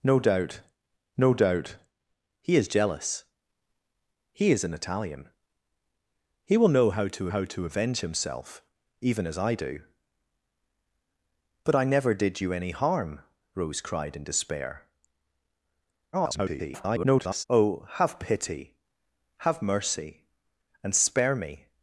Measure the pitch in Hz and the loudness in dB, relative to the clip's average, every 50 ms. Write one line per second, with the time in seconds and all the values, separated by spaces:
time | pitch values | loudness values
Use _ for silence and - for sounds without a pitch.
0 | - 135 135 127 117 113 98 92 90 - - - - _ _ _ _ _ _ _ | 4 4 4 4 4 4 2 2 0 -4 -6 -14 -18 _ _ _ _ _ _ _
1 | _ _ _ - 131 131 123 107 107 92 90 87 80 - - - _ _ _ _ | _ _ _ 2 4 4 6 6 4 4 4 0 -2 -6 -14 -20 _ _ _ _
2 | _ _ _ _ _ _ _ _ _ - 180 147 104 - - 104 104 101 80 - | _ _ _ _ _ _ _ _ _ 2 4 4 4 4 2 2 2 2 -2 -4
3 | - - - - _ _ _ _ _ _ _ _ _ _ _ _ _ _ _ _ | -6 -8 -8 -8 _ _ _ _ _ _ _ _ _ _ _ _ _ _ _ _
4 | _ _ _ _ _ _ _ - 202 208 139 98 - 85 80 78 - - 90 101 | _ _ _ _ _ _ _ 0 4 4 4 2 2 -6 -6 -6 -6 -6 -6 -6
5 | 110 85 73 65 73 - _ _ _ _ _ _ _ _ _ _ _ _ _ _ | -6 -6 -10 -12 -16 -20 _ _ _ _ _ _ _ _ _ _ _ _ _ _
6 | _ _ _ _ _ _ _ _ _ - 196 226 233 190 143 127 120 107 92 107 | _ _ _ _ _ _ _ _ _ 2 4 6 6 6 6 6 4 4 4 0
7 | 101 95 - - 95 90 98 101 95 92 - 98 87 82 - 101 110 120 123 - | -2 -2 -4 -4 -4 -2 -2 -2 -4 -4 -6 -6 -6 -4 -2 -2 -2 -2 -2 -4
8 | - 85 82 - - - 64 62 - - - - _ _ _ _ _ _ _ _ | -6 -4 -4 -6 -6 -6 -8 -10 -12 -16 -20 -20 _ _ _ _ _ _ _ _
9 | 123 127 117 104 90 82 78 87 95 113 120 - 80 65 69 78 - _ _ _ | -2 -2 0 0 -4 -4 -4 -2 -2 -2 -2 -2 -4 -8 -8 -10 -14 _ _ _
10 | _ _ _ _ _ _ _ _ _ _ _ _ _ _ _ _ _ _ _ _ | _ _ _ _ _ _ _ _ _ _ _ _ _ _ _ _ _ _ _ _
11 | _ _ _ _ _ _ _ _ _ _ _ _ _ - 147 135 131 131 139 139 | _ _ _ _ _ _ _ _ _ _ _ _ _ 2 4 4 4 4 4 4
12 | 131 123 107 95 104 98 90 - 98 90 90 90 90 90 82 - 135 156 185 160 | 4 2 2 4 2 0 0 -2 -2 -2 -2 -2 -4 -6 -2 -2 0 0 0 -2
13 | 98 78 73 71 _ _ _ _ _ _ _ 95 87 78 71 - - - - 80 | -4 -6 -10 -14 _ _ _ _ _ _ _ -4 -4 -4 -4 -8 -8 -6 -6 -6
14 | 76 73 71 73 73 76 73 - - - 80 73 67 65 69 - _ _ _ _ | -6 -6 -8 -10 -10 -6 -4 -6 -4 -4 -6 -6 -6 -8 -10 -14 _ _ _ _
15 | _ _ _ _ _ _ _ _ _ _ _ _ _ _ _ _ _ _ _ _ | _ _ _ _ _ _ _ _ _ _ _ _ _ _ _ _ _ _ _ _
16 | _ _ - 190 175 - - - 98 92 78 69 85 71 - - - 98 113 - | _ _ -2 -2 -2 -2 -2 -2 -4 -4 -4 -6 -8 -10 -10 -6 -4 -2 -2 0
17 | - 135 135 127 - 92 92 - - - 127 113 104 104 90 - - - - - | 2 4 2 2 2 -2 -6 -6 -2 2 4 4 4 4 0 -6 -10 -14 0 0
18 | 180 - - - - - 110 - - - 85 69 - - _ _ _ _ _ _ | 0 0 0 -8 -2 -2 -2 -2 -2 -8 -8 -10 -12 -18 _ _ _ _ _ _
19 | _ _ _ _ _ _ _ _ - 165 160 - - 98 98 104 - - - - | _ _ _ _ _ _ _ _ -2 -2 -2 0 -2 0 0 0 -2 -4 -6 -6
20 | 78 76 - _ _ _ _ _ _ _ _ _ _ _ _ _ - 98 98 - | -8 -12 -16 _ _ _ _ _ _ _ _ _ _ _ _ _ -6 -2 0 0
21 | - - _ - 123 131 139 120 87 73 73 - _ _ _ _ | 0 2 _ 0 0 2 0 -2 -6 -10 -12 -16 _ _ _ _